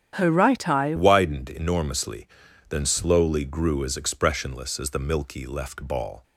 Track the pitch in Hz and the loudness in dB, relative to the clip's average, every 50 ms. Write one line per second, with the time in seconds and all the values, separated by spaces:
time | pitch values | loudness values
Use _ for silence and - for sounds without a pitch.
0 | _ _ - - 190 170 160 175 196 262 262 - - 165 147 135 139 147 160 165 | _ _ -4 0 2 2 4 4 4 4 4 0 0 0 0 0 0 0 0 4
1 | 85 98 101 98 95 80 73 67 65 - - 82 82 80 87 87 78 71 67 - | 6 8 8 8 6 2 -2 -8 -8 -10 -8 -4 -2 0 0 0 0 -2 -4 -4
2 | - - 55 55 - _ - - - - - - _ - 76 73 71 - - - | -6 -6 -10 -12 -14 _ -20 -20 -20 -20 -20 -20 _ -6 -4 -2 -2 -2 -2 -2
3 | - 82 85 85 85 80 78 76 71 67 69 80 82 82 76 69 67 65 - 69 | 2 4 6 6 6 4 2 -2 -2 -4 -4 -2 0 0 0 0 -2 -4 -6 -6
4 | 73 - - _ - 78 71 - - 69 65 64 64 - - - 67 71 - 71 | -6 -6 -2 _ 0 0 0 -2 -8 -8 -10 -10 -10 -10 -8 -6 -8 -6 -6 -4
5 | 67 71 80 76 71 - - 71 64 62 69 71 67 - - - 69 64 65 62 | -2 -2 -2 -2 -4 -6 -10 -12 -10 -8 -8 -8 -8 -10 -12 -14 -8 -6 -6 -6
6 | 55 50 50 - _ _ _ | -6 -8 -12 -16 _ _ _